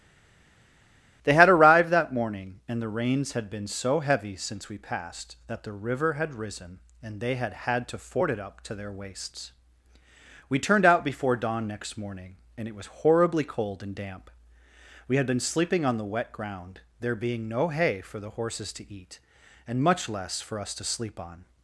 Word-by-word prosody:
They 145 Hz, -, +5 dB
had 175 Hz, +3 st, +11 dB
arrived 165 Hz, -1 st, +9 dB
that 165 Hz, -6 st, +3 dB
morning, 100 Hz, -5 st, -5 dB
and 115 Hz, -1 st, -5 dB
the 110 Hz, -, -5 dB
rains 130 Hz, +5 st, -2 dB
had 110 Hz, -5 st, -6 dB
been 105 Hz, -2 st, -8 dB
so 125 Hz, +8 st, 0 dB
heavy 130 Hz, -, -1 dB
since 95 Hz, 0 st, -8 dB
we 105 Hz, -2 st, -12 dB
passed -, -, -9 dB
that -, -, -10 dB
the 110 Hz, -, -11 dB
river 125 Hz, +10 st, -2 dB
had 155 Hz, 0 st, -4 dB
risen 95 Hz, -5 st, -11 dB, 0.2 s
and 105 Hz, -2 st, -12 dB
they 125 Hz, +2 st, -2 dB
had 120 Hz, -5 st, -5 dB
had 120 Hz, +5 st, -3 dB
to -, -, -9 dB
ford -, -, -2 dB
it -, -, -4 dB
up -, -, -13 dB
to 115 Hz, -, -10 dB
their 100 Hz, 0 st, -11 dB
waists. 95 Hz, -9 st, -11 dB, 1.0 s
We 135 Hz, -, +1 dB
turned 200 Hz, +7 st, +4 dB
out 175 Hz, -2 st, +8 dB
before 135 Hz, -3 st, 0 dB
dawn 115 Hz, -1 st, -3 dB
next 105 Hz, -1 st, -9 dB
morning, 95 Hz, -3 st, -12 dB, 0.2 s
and 110 Hz, -, -8 dB
it 115 Hz, -, -12 dB
was 100 Hz, -1 st, -14 dB
horribly 165 Hz, 0 st, +3 dB
cold 105 Hz, -6 st, -6 dB
and 100 Hz, -1 st, -10 dB
damp; 95 Hz, -4 st, -12 dB, 0.8 s
we 130 Hz, -, +3 dB
had 140 Hz, -, +2 dB
been 125 Hz, -1 st, -1 dB
sleeping 170 Hz, +4 st, 0 dB
on 125 Hz, -3 st, +1 dB
the 105 Hz, -2 st, -7 dB
wet 115 Hz, +4 st, -5 dB
ground, 95 Hz, -4 st, -11 dB, 0.2 s
there 120 Hz, 0 st, -2 dB
being 115 Hz, 0 st, -5 dB
no 130 Hz, +9 st, 0 dB
hay 160 Hz, -, 0 dB
for 95 Hz, +5 st, -13 dB
the 105 Hz, -, -11 dB
horses 115 Hz, -3 st, -7 dB
to -, -, -15 dB
eat, 95 Hz, -3 st, -17 dB, 0.5 s
and 125 Hz, +3 st, -2 dB
much 180 Hz, -1 st, +3 dB
less 95 Hz, -5 st, -6 dB
for 110 Hz, -, -9 dB
us 100 Hz, -1 st, -7 dB
to -, -, -10 dB
sleep 110 Hz, -3 st, -4 dB
on. 85 Hz, +1 st, -14 dB
115 Hz, 195 wpm, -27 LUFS, 100-135 Hz, 1.0 s, had